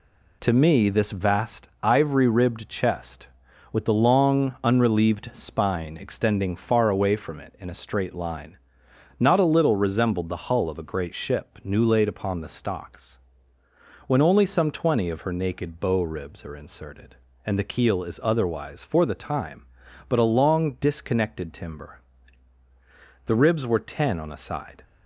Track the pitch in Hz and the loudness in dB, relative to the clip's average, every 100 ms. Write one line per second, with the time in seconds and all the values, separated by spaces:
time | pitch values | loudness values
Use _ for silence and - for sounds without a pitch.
0 | _ _ _ _ - 120 160 139 101 101 | _ _ _ _ 2 4 4 4 4 2
1 | 101 95 101 101 110 - - _ 107 127 | 0 0 0 0 -2 -10 -18 _ 2 2
2 | 151 139 123 113 123 113 104 - 120 95 | 4 4 4 4 2 0 -12 -2 -2 -2
3 | - - - _ _ _ - 110 113 107 | -10 -20 -20 _ _ _ -4 -2 2 4
4 | 120 131 139 139 135 123 120 123 120 107 | 4 4 4 2 0 -2 2 4 4 4
5 | 110 107 - - - - 101 87 80 78 | 4 2 -6 -14 -6 -2 0 -2 -6 -12
6 | - - 113 101 95 87 - 120 110 98 | -14 -2 0 0 -2 -6 0 2 2 2
7 | 101 107 - 82 76 _ 90 85 - 104 | 2 0 -4 -12 -16 _ -12 -12 -6 -4
8 | 92 87 85 80 71 - _ _ _ - | -4 -6 -6 -8 -12 -20 _ _ _ -20
9 | _ _ 127 190 175 160 147 101 101 101 | _ _ 2 4 4 2 2 2 0 2
10 | 117 92 85 87 - 123 82 76 78 95 | 0 0 -4 -8 -2 -2 -2 -6 -6 -6
11 | 87 - - 123 - - 98 101 113 110 | -4 -8 -4 -4 -4 -14 -4 0 2 2
12 | 104 95 98 90 80 - 104 90 - - | 2 -2 -6 -6 -8 -8 -8 -8 -10 -20
13 | - - _ _ _ _ _ _ - - | -20 -20 _ _ _ _ _ _ -20 -20
14 | - 131 156 202 196 - 156 - 165 151 | 0 2 4 4 2 0 -2 -2 -2 0
15 | 87 82 95 90 92 92 85 82 95 92 | -2 -4 -6 -4 -4 -4 -10 -4 0 0
16 | 85 78 71 - 76 71 76 - 73 - | 0 -6 -10 -14 -14 -14 -14 -14 -14 -16
17 | - - _ _ - 101 101 - 120 92 | -20 -20 _ _ -2 -2 -2 0 2 2
18 | 87 - 113 113 92 78 71 71 - 165 | -2 -4 -2 0 0 -4 -10 -14 -2 0
19 | 160 95 - 143 80 - - _ - - | 0 -4 -6 -6 -6 -14 -20 _ -20 -20
20 | - 120 113 113 143 160 160 127 143 - | -2 2 4 4 4 4 0 0 -2 -2
21 | - 117 107 - 85 - 85 78 71 - | -2 0 0 -4 -10 -8 -12 -12 -16 -20
22 | _ _ _ _ _ _ _ _ _ - | _ _ _ _ _ _ _ _ _ -20
23 | - _ - 113 151 165 127 113 - - | -20 _ -2 4 4 2 0 -2 -2 -2
24 | 143 85 78 76 - 78 - - - _ | -2 -2 -6 -10 -8 -10 -10 -20 -20 _